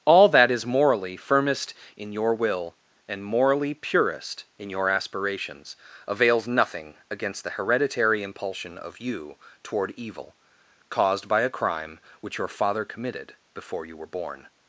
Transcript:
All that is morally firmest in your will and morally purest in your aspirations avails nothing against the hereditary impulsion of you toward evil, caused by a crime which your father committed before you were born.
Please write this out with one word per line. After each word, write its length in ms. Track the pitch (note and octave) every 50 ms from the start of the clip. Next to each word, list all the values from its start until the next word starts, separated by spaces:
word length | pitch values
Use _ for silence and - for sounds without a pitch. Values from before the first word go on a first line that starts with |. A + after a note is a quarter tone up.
| _
All 240 | D3 D#3+ F3+ G3+ F#3+
that 200 | D3+ C3 B2 A#2+
is 160 | B2 A#2 G#2+
morally 500 | A#2+ B2 C3+ D3 C#3+ B2 G#2 F#2+ F#2 F#2
firmest 580 | F#2+ - - C#3 C#3 C#3 C#3+ C3+ - - - - - - - _
in 160 | - G#2 G#2
your 220 | G#2 G#2+ A2 A#2 A#2
will 420 | A2 A#2 G#2+ G2 F2+ F2 E2 _ _ _ _ _ _ _
and 160 | - G#2 G2 G2+
morally 500 | G#2 A2 A#2+ C3 C3+ C#3 C#3+ D3 C#3+ D3
purest 720 | _ - - - F3+ C3+ F#2+ D#2 C#2 - - - - - _ _
in 120 | _ G2+ G2+
your 200 | F#2+ F#2+ F#2+ F#2+
aspirations 880 | G2 F#2+ - - - G2 G2 G2+ G2 F#2+ - - C#2+ C#2+ C#2+ - - _ - - - - -
avails 400 | - G#2 G2+ A#2+ A#2 A#2 A2+ G#2
nothing 480 | A#2+ B2 B2 A2 - - E2+ D#2 D2+ D2 _ _ _
against 340 | G#2+ F#2+ A2 G2+ F#2+ - -
the 60 | F2
hereditary 720 | - - G2 G#2 A#2+ B2+ C#3+ C3+ - B2+ A2+ A2 A2 G#2+
impulsion 560 | G2+ G2 G2 - G2+ G2 F#2 - - F2+ E2+ F2+
of 220 | - F2 - -
you 360 | - B2 A#2 F2 D2+ D2 C#2+ _ - - - _
toward 300 | - - A#2 G#2 F#2+ F#2+ -
evil, 400 | - A#2 A2 - C#2+ C#2 C#2+ _ _ _ _ _ _ _ _ _ _ _ _
caused 400 | - A#2+ G#2 F#2+ G2 F#2+ - G#2
by 140 | G#2+ G#2+
a 80 | A#2+ B2+
crime 500 | - - A2+ G2 E2+ D#2+ D#2+ D#2+ D#2+ D#2+ _ - - _
which 180 | - G#2 - -
your 100 | G2 F2+
father 360 | - - G#2+ G2+ G#2 G#2+ G#2
committed 500 | - - A2+ A#2 B2+ - C#2 C2+ - - _ _ _
before 320 | _ - - - F#2+ F2 E2
you 120 | D#2+ D#2+
were 100 | D#2 D#2
born. 400 | D#2 - F2+ E2+ D2+ C#2 C2+ C#2 - _ _ _